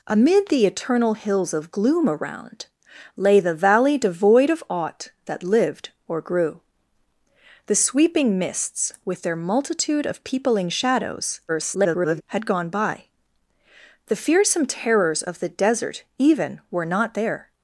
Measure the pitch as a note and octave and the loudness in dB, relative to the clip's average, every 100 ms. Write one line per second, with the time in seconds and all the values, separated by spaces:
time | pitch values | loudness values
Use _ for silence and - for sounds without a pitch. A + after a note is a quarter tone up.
0 | - G#3+ C4+ G4 G4+ C#4+ G3 - - B3 | 2 4 6 4 4 2 2 0 -2 0
1 | A#3 A3 G#3 G3 F3+ D#3 E3 - A3 E4+ | 2 -2 -2 -2 0 -4 -6 -2 0 2
2 | C4 D3+ C#3+ - - - - _ _ - | 0 -2 -6 -10 -16 -18 -20 _ _ -20
3 | - - F#3+ G3+ F3 D#3+ G3 G#3+ C#4 C#4+ | -20 -2 4 4 4 2 4 4 4 2
4 | G#3 E3+ G3+ A#3+ C#4+ D#4+ - F3+ D#3+ - | -2 2 4 6 4 -2 -4 -6 -6 -8
5 | - _ - D#3 F3 A3+ D#3 - - _ | -20 _ -12 -8 0 0 0 -4 -18 _
6 | - D#3+ - F3 D#3+ - _ _ _ _ | -8 -8 -4 -2 -2 -4 _ _ _ _
7 | _ _ _ _ _ - - G#3 - C4 | _ _ _ _ _ -20 -4 -2 0 2
8 | E4 E4+ C4 F#3+ E3+ - - - - - | 2 4 0 0 -2 -6 -8 -6 -8 -8
9 | - F3+ F3 E3 E3+ A#3+ C#4+ E4 - D4 | -8 -6 -4 -4 -2 -2 -2 -6 -2 -2
10 | C#4+ - - C4 C4+ G#3+ F3 - B3+ B3+ | -4 -8 -6 -4 0 0 0 -2 0 -2
11 | F#2 - - - - D#3+ - F#3 F#3+ E3 | -2 -6 -8 -10 -6 -6 -4 0 0 2
12 | F3 D#3+ _ G3+ A3 F#3 E3+ G3 G#3+ - | 0 -2 _ -6 -2 -4 -2 -4 -4 -4
13 | _ _ _ _ _ _ _ - - _ | _ _ _ _ _ _ _ -20 -20 _
14 | _ G#3 - F4 G#4 F4 C4 - A#3 A3 | _ -4 2 2 2 0 -2 -4 0 2
15 | E3+ D#3 - E3+ F3 - G3 A#3 - - | 2 -2 -8 -8 -8 0 0 0 -4 -10
16 | _ - C#4 C#4+ C#3 C#3 _ F3 E3 F#3 | _ 2 2 4 -2 -8 _ -6 -2 -2
17 | A3+ G3+ A3 D3+ - _ | -2 -4 -4 -6 -12 _